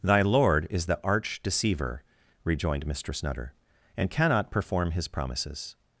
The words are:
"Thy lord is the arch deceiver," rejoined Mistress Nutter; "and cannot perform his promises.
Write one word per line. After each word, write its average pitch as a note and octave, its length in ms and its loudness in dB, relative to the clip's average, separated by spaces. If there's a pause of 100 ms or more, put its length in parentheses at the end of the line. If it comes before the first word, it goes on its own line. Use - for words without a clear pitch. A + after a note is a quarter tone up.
"Thy G2+ 180 6
lord G2 480 4
is E2+ 160 -2
the F2 180 0
arch G2+ 400 -2
deceiver," C#2+ 600 -2 (400)
rejoined D2 440 0
Mistress D2 340 -6
Nutter; C2+ 320 -6 (420)
"and - 140 0
cannot D3+ 420 2
perform F2+ 400 0
his E2 160 -4
promises. C#2+ 680 -8 (240)